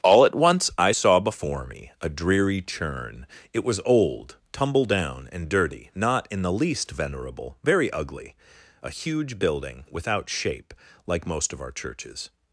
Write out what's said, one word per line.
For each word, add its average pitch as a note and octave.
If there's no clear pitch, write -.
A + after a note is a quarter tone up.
"All G#2
at -
once F3
I G2
saw F#2+
before D2
me -
a E2+
dreary F#2
churn. B1
It A2+
was A2+
old, F2+
tumble C#3
down, D2+
and E2+
dirty E2+
not A2+
in F#2+
the F2+
least C#3+
venerable B1+
very D#3
ugly C#2+
a -
huge D3+
building C#2
without G2+
shape, -
like F2
most D#2+
of C2+
our B1+
churches. -